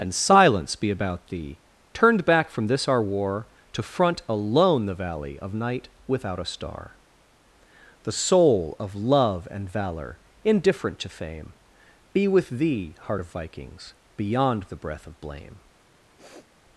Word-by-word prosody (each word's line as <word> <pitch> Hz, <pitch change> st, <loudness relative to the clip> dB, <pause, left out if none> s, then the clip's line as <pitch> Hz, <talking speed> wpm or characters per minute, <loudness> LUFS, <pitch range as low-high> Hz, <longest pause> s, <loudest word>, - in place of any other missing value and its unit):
And 90 Hz, +1 st, -5 dB
silence 195 Hz, -6 st, +6 dB
be 110 Hz, -, -3 dB
about 95 Hz, -3 st, -4 dB
thee, 80 Hz, -7 st, -11 dB, 0.3 s
Turned 225 Hz, -6 st, +5 dB
back 165 Hz, -1 st, +4 dB
from 115 Hz, -, -4 dB
this 135 Hz, +6 st, 0 dB
our 130 Hz, -4 st, +3 dB
war 100 Hz, +3 st, -4 dB, 0.2 s
To -, -, -5 dB
front 175 Hz, -1 st, 0 dB
alone 110 Hz, -, +3 dB
the 95 Hz, -1 st, -6 dB
valley 75 Hz, -6 st, -8 dB
Of 100 Hz, +1 st, -11 dB
night 120 Hz, +3 st, -5 dB, 0.2 s
without 120 Hz, -9 st, -4 dB
a 90 Hz, -, -7 dB
star. -, -, -10 dB, 1.0 s
The -, -, -5 dB
soul 165 Hz, -, +4 dB
of 105 Hz, -2 st, -9 dB
love 110 Hz, -4 st, +2 dB
and 100 Hz, -2 st, -10 dB
valor, 95 Hz, -4 st, -7 dB, 0.2 s
Indifferent 200 Hz, -4 st, +2 dB
to -, -, -7 dB
fame, 80 Hz, -1 st, -13 dB, 0.6 s
Be 195 Hz, +1 st, +2 dB
with 185 Hz, -3 st, +3 dB
thee, 120 Hz, -, -3 dB
heart 105 Hz, -3 st, -5 dB
of 85 Hz, -2 st, -11 dB
vikings, -, -, -13 dB, 0.2 s
Beyond 115 Hz, 0 st, 0 dB
the -, -, -14 dB
breath -, -, -11 dB
of -, -, -20 dB
blame. 75 Hz, -2 st, -16 dB
105 Hz, 145 wpm, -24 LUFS, 95-140 Hz, 1.0 s, silence